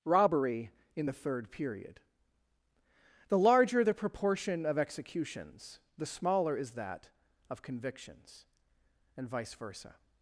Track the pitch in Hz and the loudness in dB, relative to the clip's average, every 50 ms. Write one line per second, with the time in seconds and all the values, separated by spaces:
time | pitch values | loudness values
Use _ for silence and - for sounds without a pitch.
0 | _ 160 175 185 208 190 165 147 135 127 117 113 117 - - _ _ _ _ 165 | _ 6 6 6 8 6 6 4 2 2 0 -2 -6 -10 -14 _ _ _ _ -4
1 | 151 139 131 - - 147 131 123 113 - - - 151 131 107 98 95 - 87 - | -4 -4 -4 -4 -4 -4 -4 -4 -6 -10 -8 -6 -6 -6 -6 -8 -10 -14 -16 -20
2 | _ _ _ _ _ _ _ _ _ _ _ _ _ _ _ _ _ _ _ _ | _ _ _ _ _ _ _ _ _ _ _ _ _ _ _ _ _ _ _ _
3 | _ _ _ _ _ _ 202 190 185 226 247 254 254 - 247 240 233 214 208 - | _ _ _ _ _ _ 2 4 6 8 8 8 6 6 4 4 4 4 2 0
4 | 214 196 - - - 202 196 190 - 208 180 165 160 151 147 151 147 - - - | -4 -6 -4 0 0 0 0 0 -2 -4 -4 -2 -2 0 0 0 -2 -2 -4 -12
5 | 139 - - 175 147 - - 101 80 76 - 104 - - - - _ _ _ - | -12 -6 -4 -4 -4 -4 -6 -12 -12 -14 -18 -20 -20 -20 -20 -20 _ _ _ -10
6 | 151 - - - - 180 190 196 175 156 143 110 139 120 117 120 107 95 90 85 | -10 -10 -8 -4 0 2 2 2 2 0 0 -2 -4 -6 -8 -8 -8 -8 -8 -10
7 | - - _ _ _ _ _ _ _ _ 127 - - - 131 120 113 135 123 - | -12 -20 _ _ _ _ _ _ _ _ -12 -12 -10 -10 -10 -6 -8 -8 -10 -10
8 | - - 73 - _ - - - - _ _ _ _ _ _ _ _ _ _ _ | -18 -18 -20 -20 _ -20 -20 -20 -20 _ _ _ _ _ _ _ _ _ _ _
9 | _ _ _ - 131 117 127 120 110 - - - 117 104 95 - - 113 - _ | _ _ _ -12 -10 -6 -4 -6 -6 -6 -10 -12 -12 -12 -12 -14 -18 -18 -20 _
10 | _ _ _ _ | _ _ _ _